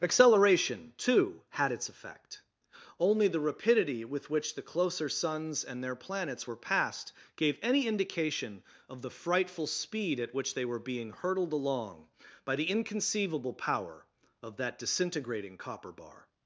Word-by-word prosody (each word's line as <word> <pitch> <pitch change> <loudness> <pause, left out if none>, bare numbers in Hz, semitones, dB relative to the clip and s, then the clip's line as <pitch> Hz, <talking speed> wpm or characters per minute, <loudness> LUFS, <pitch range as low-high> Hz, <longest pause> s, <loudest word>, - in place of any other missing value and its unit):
Acceleration, 195 - +6
too, 365 +9 +3
had - - +1
its - - -3
effect. - - -15 0.6
Only 205 +3 +5
the 165 -4 -1
rapidity 150 - +2
with 140 +5 -7
which 155 0 -1
the - - -8
closer 175 -2 -1
suns 155 -1 -2
and 125 -1 -8
their 130 0 -3
planets 155 -1 -5
were 120 -2 -7
passed - - -1 0.2
gave 150 -2 +1
any 255 +4 +3
indication 160 - -2 0.3
of 125 -1 -12
the 130 - -7
frightful 180 0 -1
speed 155 0 -2
at 120 +1 -5
which 135 0 -2
they 125 - -2
were 120 -1 -3
being 120 -2 -6
hurtled 180 - -2
along 125 - -3 0.4
by 135 -1 0
the 155 +5 0
inconceivable 205 - 0
power - - -4 0.4
of 110 -2 -12
that 125 -1 -3
disintegrating 120 - -2
copper - - -10
bar. - - -20
155 Hz, 150 wpm, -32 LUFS, 125-190 Hz, 0.6 s, Acceleration